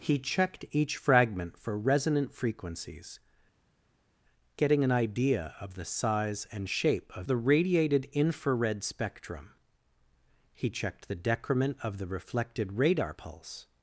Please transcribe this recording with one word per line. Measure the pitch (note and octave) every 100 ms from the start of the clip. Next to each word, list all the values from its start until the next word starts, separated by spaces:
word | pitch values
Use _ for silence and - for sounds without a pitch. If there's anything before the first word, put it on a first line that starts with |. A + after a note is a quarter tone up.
He | - C#3+
checked | - - F#3 - -
each | D3 D3 -
fragment | - B2+ A#2+ F#2 E2+ -
for | - G#2
resonant | A2+ C#3+ D#3+ D3 C#3
frequencies, | - A#2+ - F2 E2+ - D#2+ - - _ _ _ _ _ _ _ _ _ _ _ _ _ -
getting | C#3+ D3
an | C3+
idea | B2 A2+ G#2 C3+ A2+ D#2 -
of | F#2+
the | F#2
size | E2+ - A#2 G#2+ G#2+ G2+ -
and | A2 F#2+
shape | - D#3+ G#2+ - G#2
of | F#2+
the |
radiated | B2 A#2+ D3+ F3+ F3 D#3 C#3 C3
infrared | D3 D#3 D#3+ C#3+ B2 A2+ G#2+
spectrum. | - - G#2+ - - D#2 D2+ _ _ _ _ _ _ _ _ _ _
He | - A#2+
checked | - G2+ - -
the | F#2+
decrement | A2+ A#2 - B2+ C3+ C3
of | A2 G2
the | F#2
reflected | F#2 - A#2+ A#2 - G2 G2+
radar | D3 F3 E2
pulse. | D2 E2 D#2+ - - - _